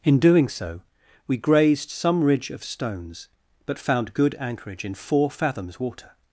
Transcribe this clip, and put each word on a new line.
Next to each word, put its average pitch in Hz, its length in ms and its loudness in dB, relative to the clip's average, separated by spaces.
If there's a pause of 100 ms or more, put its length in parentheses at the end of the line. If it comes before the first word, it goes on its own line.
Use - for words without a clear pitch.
In 139 160 6
doing 165 280 6
so 85 340 -10 (460)
we 131 100 -2
grazed 151 520 2
some 170 340 0
ridge 143 260 2
of - 140 -12
stones, 90 640 -10 (380)
but 139 140 -6
found 123 360 -2
good 143 260 2
anchorage 113 460 -10
in 139 100 -6
four 147 340 0
fathoms 110 500 -6
water. - 320 -10 (220)